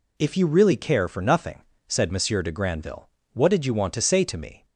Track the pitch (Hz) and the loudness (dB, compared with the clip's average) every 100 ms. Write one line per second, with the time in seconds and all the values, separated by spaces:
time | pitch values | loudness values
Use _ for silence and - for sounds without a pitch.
0 | _ _ 151 190 175 160 208 139 - 127 | _ _ -4 0 2 4 4 2 0 0
1 | 87 95 95 165 - 65 _ _ _ - | 0 -2 0 0 -2 -14 _ _ _ -2
2 | 95 95 - 101 85 80 95 80 76 - | 0 -2 -2 -2 -2 -4 -4 -4 -8 -14
3 | _ _ _ 113 160 196 131 107 95 113 | _ _ _ 0 2 2 0 0 -2 -2
4 | - 190 185 82 - - _ | 0 0 0 -6 -12 -16 _